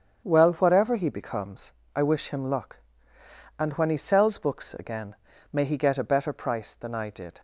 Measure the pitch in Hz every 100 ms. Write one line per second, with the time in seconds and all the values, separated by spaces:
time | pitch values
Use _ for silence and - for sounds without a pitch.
0 | _ _ 214 160 170 170 180 180 220 233
1 | 170 107 - 110 101 95 - _ _ -
2 | 147 156 - 139 131 135 - - _ _
3 | _ _ - - - - 156 147 160 151
4 | - 196 220 214 147 - - - - 110
5 | 104 - _ - _ 139 139 147 143 135
6 | 117 139 147 - 139 117 110 - 117 117
7 | 107 98 87 -